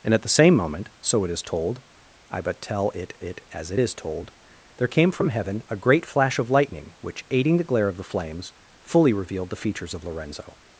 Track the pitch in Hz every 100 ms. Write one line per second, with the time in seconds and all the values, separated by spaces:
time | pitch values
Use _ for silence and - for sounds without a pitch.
0 | - 113 - - 165 147 82 78 107 -
1 | - 113 90 85 - 85 85 123 _ -
2 | - - _ 92 87 90 - 104 101 -
3 | 90 - 90 - - 80 80 98 120 -
4 | 82 80 85 - - - - - 123 -
5 | 175 - 180 110 98 104 - 101 123 156
6 | - 143 135 135 120 135 143 80 - -
7 | - - - 131 143 170 160 120 101 90
8 | 95 95 80 80 - _ _ _ - 165
9 | 151 101 87 95 90 - 110 98 85 87
10 | 85 80 76 76 - - -